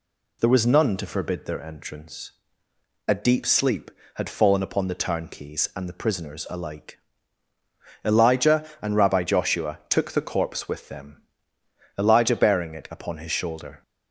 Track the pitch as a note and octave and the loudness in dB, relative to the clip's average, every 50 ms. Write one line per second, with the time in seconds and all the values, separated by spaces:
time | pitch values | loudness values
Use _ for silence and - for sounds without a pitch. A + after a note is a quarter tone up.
0 | _ _ _ _ _ _ _ _ - A#2 B2 B2 A2 A#2+ C3 D3+ D#3+ A#2+ G2 F#2 | _ _ _ _ _ _ _ _ 2 4 4 4 4 4 4 4 4 2 0 -2
1 | G2 - - G2+ E2+ D#2 F#2 D#2+ - - E2+ D2 C#2+ D#2+ D#2+ D2+ - - D#2 D2+ | -6 -4 -4 -4 -2 -2 -4 -4 -4 -6 -6 -6 -6 -10 -12 -12 -12 -12 -12 -12
2 | D#2 E2 - - - - _ _ _ _ _ _ _ _ _ _ _ _ _ _ | -14 -14 -14 -14 -16 -16 _ _ _ _ _ _ _ _ _ _ _ _ _ _
3 | _ - G#2 F#2+ - B2 B2+ A#2+ - - - - C#3 C3+ A2 D#2 C#2 - _ _ | _ -2 -2 2 4 2 2 2 2 0 0 2 2 0 0 -2 -6 -16 _ _
4 | - - _ - G2+ - - - A2 G2+ - F#2+ G2 - - G2+ F#2+ F#2 F2+ - | -20 -14 _ -6 -6 -6 2 4 4 6 6 4 0 -2 -2 -2 -2 -2 -4 -4
5 | - - E2+ E2 E2 D#2+ - - D2 D2 D2+ D#2 - - _ F#2+ F#2 F2 E2+ - | -2 -2 -2 -2 -4 -8 -12 -14 -14 -8 -6 -6 -6 -4 _ -6 -6 -6 -8 -4
6 | - A2+ G2 F2 E2 D2 D2 D#2+ - - F2 F2+ F2 D#2 D#2 D#2 _ - - _ | -2 -2 -2 -2 -8 -10 -10 -12 -10 -8 -8 -6 -6 -8 -8 -10 _ -20 -20 _
7 | _ _ _ _ _ _ _ _ _ _ _ _ _ _ _ _ _ - - _ | _ _ _ _ _ _ _ _ _ _ _ _ _ _ _ _ _ -20 -20 _
8 | - G#2+ G#2+ A2+ A#2 B2 B2+ C3 - D#3 D#3 D3+ D#3 - - _ - G#2+ G#2 G#2 | 0 2 6 6 6 6 4 4 4 4 4 2 0 -8 -14 _ -4 -2 2 4
9 | G2+ F#2+ F#2+ F#2 F2+ - G2+ F2+ F2 - - E2+ D#2+ D2+ D2+ - _ _ - D#3+ | 4 4 4 2 0 2 0 0 2 0 -4 -4 -4 -6 -8 -10 _ _ -2 -2
10 | D#3 - - D3+ C#3+ - - G2 F2+ - - - - - E2 - - - D2 C#2+ | -2 0 -4 -4 -4 -2 -2 -2 -2 -2 -4 -10 -6 -6 -8 -8 -8 -16 -14 -14
11 | C#2 C#2+ D2 _ _ _ _ _ _ _ _ _ _ _ _ _ _ _ _ - | -14 -16 -20 _ _ _ _ _ _ _ _ _ _ _ _ _ _ _ _ 0
12 | G2+ G#2+ A2 A#2+ A#2 A#2 A#2+ - A#2 G#2+ G2+ F2+ E2+ D#2+ D#2 D#2 - - - - | 4 6 6 6 6 2 2 4 4 4 4 2 -2 -6 -10 -12 -12 -12 -14 -10
13 | - F2 E2+ D#2 D#2+ D#2+ - - - E2+ D#2+ D#2 D2+ C#2+ D2 - _ _ _ _ | -8 -8 -8 -8 -6 -6 -6 -4 -4 -6 -6 -6 -10 -14 -16 -18 _ _ _ _
14 | _ _ | _ _